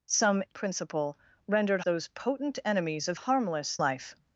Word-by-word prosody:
"Some 205 -3 +5
principle 160 -7 -3 0.3
rendered 200 -2 +3
those 170 -2 0
potent 275 +3 -3
enemies 165 -7 0
of 175 - -2
harmless 175 - 0
life. 135 -5 -1
180 Hz, 125 wpm, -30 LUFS, 155-210 Hz, 0.3 s, Some